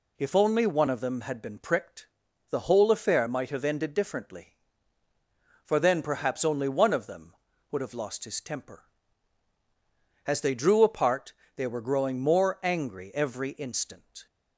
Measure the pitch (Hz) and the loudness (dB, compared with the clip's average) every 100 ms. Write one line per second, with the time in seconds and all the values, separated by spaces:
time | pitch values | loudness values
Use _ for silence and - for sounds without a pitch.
0 | _ _ 139 190 214 220 226 147 143 123 | _ _ 0 2 4 2 0 2 0 0
1 | 127 127 120 120 113 104 - 170 - - | -4 -6 -8 -8 -10 -14 -2 -2 -2 -20
2 | - _ _ _ _ 131 - 190 214 214 | -20 _ _ _ _ -6 4 6 6 4
3 | - 160 117 127 127 143 143 151 147 147 | 4 2 2 -2 -4 -4 -4 -2 -2 -2
4 | - 135 101 90 - _ _ _ _ _ | -4 -6 -10 -18 -20 _ _ _ _ _
5 | _ _ _ _ _ _ - 151 170 175 | _ _ _ _ _ _ -2 2 4 2
6 | 147 139 147 - 160 147 139 135 214 147 | -2 -2 -2 0 0 0 -2 2 2 2
7 | 101 87 82 _ _ _ _ 143 127 120 | -4 -16 -18 _ _ _ _ -6 -6 -8
8 | 104 - 113 - - 143 - 104 _ _ | -8 -8 -10 -10 -8 -10 -10 -20 _ _
9 | _ _ _ _ _ _ _ _ _ _ | _ _ _ _ _ _ _ _ _ _
10 | _ _ - 147 143 123 151 214 220 - | _ _ -4 -2 -2 0 4 6 4 4
11 | 127 135 - _ _ - 127 117 113 139 | 0 0 -6 _ _ -6 -4 -4 -2 0
12 | 135 127 139 175 190 - 185 175 135 92 | 0 0 2 4 4 0 -2 -2 -4 -8
13 | 95 139 147 117 135 - 135 110 - 90 | -8 -4 -4 -4 -8 -8 -8 -6 -8 -12
14 | _ - - _ _ | _ -20 -20 _ _